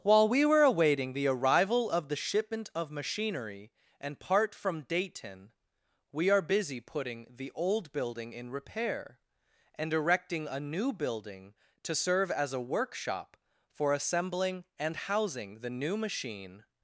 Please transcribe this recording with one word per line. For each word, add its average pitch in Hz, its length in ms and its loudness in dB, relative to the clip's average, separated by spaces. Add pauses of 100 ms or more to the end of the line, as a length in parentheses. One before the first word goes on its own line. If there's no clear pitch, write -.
While 214 240 8
we 262 180 4
were 302 180 6
awaiting 151 500 4
the 139 140 0
arrival 170 640 4
of 160 180 -2
the 147 60 0
shipment 214 580 -4
of 165 160 -4
machinery 139 800 -6 (280)
and 143 200 -8
part 208 360 2
from 160 300 -4
Dayton, 113 680 -6 (580)
we 170 200 0
are 196 100 6
busy 156 400 -2
putting 120 480 -6
the 127 220 -10
old 185 420 -2
building 117 400 -4
in 120 180 -10
repair, 139 680 -6 (540)
and 156 180 -4
erecting 160 560 0
a 131 100 -6
new 165 360 -4
building 107 600 -6 (280)
to 165 120 -4
serve 180 360 2
as 143 240 -2
a 127 60 -2
workshop 123 760 -6 (320)
for 143 240 0
assembling 180 720 -2 (140)
and 156 180 -4
housing 139 600 -4
the 117 100 -6
new 139 300 -4
machine. 104 680 -8 (200)